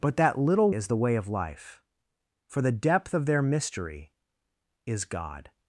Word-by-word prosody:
But 145 0 0
that 160 -4 +4
little 190 +10 +4
is 105 - -4
the 115 - 0
way 120 0 +2
of 105 -3 -4
life; 95 -8 -7 0.6
for 140 - -3
the 130 -1 +2
depth 165 - +1
of 150 -4 0
their 145 -2 +3
mystery 85 - -3 0.7
is 110 -4 -3
God. 75 -4 -10
120 Hz, 170 wpm, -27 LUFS, 95-150 Hz, 0.7 s, that